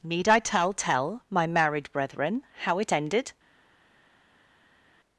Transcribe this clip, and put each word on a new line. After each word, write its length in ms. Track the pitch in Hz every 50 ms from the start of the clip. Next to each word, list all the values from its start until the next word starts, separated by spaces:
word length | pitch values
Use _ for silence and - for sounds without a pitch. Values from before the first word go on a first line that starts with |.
| -
Need 240 | 165 170 170 180
I 120 | 214 220 233
tell 340 | 220 - - 185 175 185 202
tell 480 | - - 175 147 127 135 160 214 247 _ _
my 160 | 190 175 165
married 460 | 165 170 170 160 151 147 151 135 -
brethren 500 | _ 143 139 135 - - 139 160 214 269 - _ - -
how 180 | - 196 170 185
it 120 | 220 -
ended? 440 | 180 151 147 151 170 233 277 - - _ _ _ _ _ _ _ _ _ _ _ _ _ _ _ _ _ _ _ _ _ _ _ _ _ _ _ _ _ _ _ _ _ _ _ _